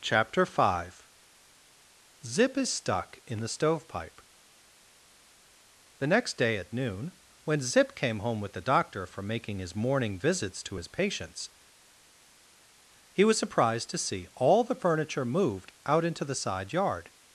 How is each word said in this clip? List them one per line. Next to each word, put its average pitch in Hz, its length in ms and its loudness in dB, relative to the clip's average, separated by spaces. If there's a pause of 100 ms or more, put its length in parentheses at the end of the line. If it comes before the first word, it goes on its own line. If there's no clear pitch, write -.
CHAPTER 117 440 2
five 90 600 0 (1160)
ZIP 208 320 0
IS 262 160 -2
STUCK - 540 -4
IN 110 120 -6
THE 113 80 -4
STOVEPIPE - 760 -4 (1800)
The 135 80 -2
next 220 320 2
day 113 180 4
at 90 160 -8
noon, 120 380 -4 (320)
when 151 180 0
Zip 254 320 2
came 113 240 -2
home 110 240 -2
with 101 120 -8
the 92 80 -8
doctor 127 440 2
from 98 220 -8
making 110 320 -4
his 92 160 -8
morning 113 420 0
visits 135 460 -2
to 98 140 -8
his 85 120 -8
patients, - 640 -6 (1600)
he 185 100 4
was 214 140 6
surprised 117 540 0
to 175 80 -4
see 90 360 -6
all 180 300 4
the 254 100 -4
furniture 156 520 0
moved 120 460 -2 (120)
out 160 220 2
into 165 180 -4
the 135 100 -4
side 95 380 -4
yard. 147 380 -2 (240)